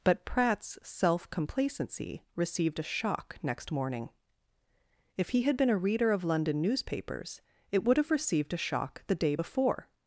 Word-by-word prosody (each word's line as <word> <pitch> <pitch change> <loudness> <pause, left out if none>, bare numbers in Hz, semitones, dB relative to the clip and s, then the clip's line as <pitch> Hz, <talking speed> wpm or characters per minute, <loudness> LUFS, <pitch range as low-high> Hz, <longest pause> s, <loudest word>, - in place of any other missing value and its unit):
But 180 -2 +4
Pratt's 245 -4 +1
self 175 -1 +1
complacency 265 - -3
received 170 -2 0
a - - -2
shock - - -3
next 120 - -4
morning. 130 -5 -3 1.1
If 185 - 0
he 250 -1 +3
had 285 0 +3
been 260 -1 +4
a 220 - +5
reader 220 +5 +2
of 200 -4 +1
London 155 -2 +1
newspapers, 230 +10 -3 0.3
it 195 0 +2
would 250 +2 +6
have 300 +2 +2
received 175 - +1
a - - 0
shock - - -3
the 195 - +2
day 155 -4 +1
before. 255 - 0
185 Hz, 160 wpm, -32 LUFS, 160-250 Hz, 1.1 s, would